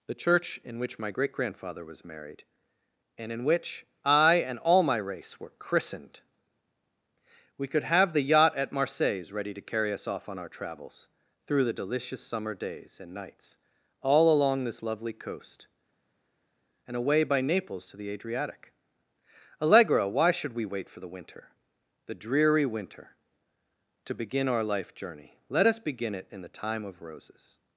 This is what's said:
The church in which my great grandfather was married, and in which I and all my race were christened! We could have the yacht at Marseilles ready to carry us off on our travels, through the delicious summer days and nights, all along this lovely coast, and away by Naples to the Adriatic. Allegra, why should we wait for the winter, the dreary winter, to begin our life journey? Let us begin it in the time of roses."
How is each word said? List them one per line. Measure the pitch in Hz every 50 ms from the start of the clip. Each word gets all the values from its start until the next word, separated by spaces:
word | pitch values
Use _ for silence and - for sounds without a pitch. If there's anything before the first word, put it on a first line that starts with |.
| _
The | - 123
church | - - 175 175 175 - - - - _
in | - 117 117
which | 123 123 - -
my | 110 104
great | 95 - 139 139
grandfather | - - 127 107 90 - - 90 82 87 85
was | 78 80 - -
married, | 87 78 78 76 73 82 - _ _ _ _ _ _ _ _ _ _ _ _ _ _ _
and | - 113 110
in | 117 117 123
which | 143 165 170 - - - - - _ _ _ _
I | 139 143 151 156 160 175
and | 175 131 127 123
all | 113 - 165 175 190
my | 175 147 123
race | 110 101 95 95 85 78 - - _
were | - - _
christened! | _ - - 170 165 - - - 82 71 - - - _ _ _ _ _ _ _ _ _ _ _ _ _ _ _ _ _ _ _ _ _ _ _ - _ _ _
We | - 139
could | 131 - 151 123
have | 131 165 180 196 180 160
the | 151
yacht | 135 135 151 156 156 156 -
at | 139 139 -
Marseilles | - 139 135 - - - 156 127 104 95 87 82 98
ready | 104 101 104
to | 98 101
carry | - - - 110 107 104
us | 104 95 -
off | 117 101 92 - -
on | 98
our | 95 87
travels, | 85 - - 101 85 82 73 73 67 - - - _ _ _ _ _ _ _ _
through | - 147 139 131
the | 120 107
delicious | 110 101 95 120 123 - - 135 117
summer | - - - 110 107 110 104
days | 92 107 95 85 73 69 - - -
and | 95 85 90
nights, | 101 98 85 _ _ - - - _ _ _ _ _ _ _ _ _
all | - 135 139 156 165 165
along | 156 147 143 135 135 135 127
this | 120 107 -
lovely | 117 113 110 104 113 117
coast, | 110 _ - 107 90 73 - - - _ - _ _ _ _ _ _ _ _ _ _ _ _ _ _ _ _ _ _ _ _ _ _ _ _
and | - 123
away | 123 120 135 147 156 156
by | 131 143 135
Naples | 131 139 170 190 180 - 101 90 -
to | - -
the | 98 104 101
Adriatic. | 104 101 - 113 117 127 147 113 - _ - - _ _ _ _ _ _ _ _ _ _ _ _ _ - - _ - _
Allegra, | 156 156 196 233 226 170 143 117 101 101
why | 107 135 160 175 170
should | - - 135 113
we | 117 110
wait | 95 98 98 92 -
for | - -
the | 90
winter, | 87 90 92 85 - - - - _ _ _ _ _ _ _ _ _ _ _ _
the | - 110
dreary | 87 98 113 131 147 156 156 151 156 147
winter, | 123 110 110 98 - - - - - _ _ _ _ _ _ _ _ _ _ _ _ _ _ _ _ _ _ _
to | - 117
begin | 104 117 98 127 135 135 135
our | 123 113 107
life | 107 104 98 90 - _
journey? | - 101 90 80 73 73 - _ _ _ _
Let | 123 156 196
us | 226 220 226
begin | - 160 131 117 117 110 104
it | 92 - _
in | - 95
the | 90 85
time | - - - 107 110 110 107
of | 101 92 -
roses." | 87 80 80 71 - - - - - - - _ _ _ _